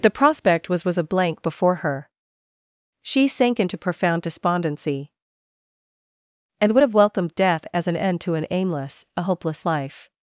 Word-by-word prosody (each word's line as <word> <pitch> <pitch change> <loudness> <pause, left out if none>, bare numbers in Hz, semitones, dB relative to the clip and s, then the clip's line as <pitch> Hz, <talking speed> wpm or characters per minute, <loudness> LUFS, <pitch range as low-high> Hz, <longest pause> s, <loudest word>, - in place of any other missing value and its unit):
The 220 - +7
prospect 210 - +3
was 180 -2 -1
was 180 0 -1
a 175 - +2
blank 175 0 -1
before 180 +2 +1
her. 150 -3 -5 0.9
She 275 -1 +4
sank 245 -3 +1
into 185 -5 0
profound 170 -1 -1
despondency, 155 -4 -3 1.5
and 210 0 +4
would 265 +4 +6
have 280 -6 +4
welcomed 205 -5 +3
death 180 -4 +1
as 175 0 -1
an 170 - 0
end 175 0 -1
to 170 -1 -2
an 160 0 -3
aimless, 170 -7 -3
a - - -2
hopeless 170 -3 -4
life. 150 -4 -4
175 Hz, 160 wpm, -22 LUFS, 160-190 Hz, 1.5 s, The